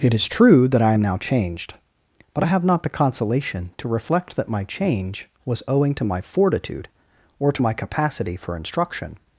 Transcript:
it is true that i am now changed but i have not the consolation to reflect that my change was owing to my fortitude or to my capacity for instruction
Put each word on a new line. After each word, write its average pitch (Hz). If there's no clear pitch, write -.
it 120
is 107
true 170
that 127
i 110
am 110
now 95
changed 92
but 151
i 165
have 175
not 180
the -
consolation 120
to -
reflect 156
that -
my 104
change 98
was 123
owing 143
to 131
my 92
fortitude 139
or 143
to 135
my 113
capacity 110
for 87
instruction 85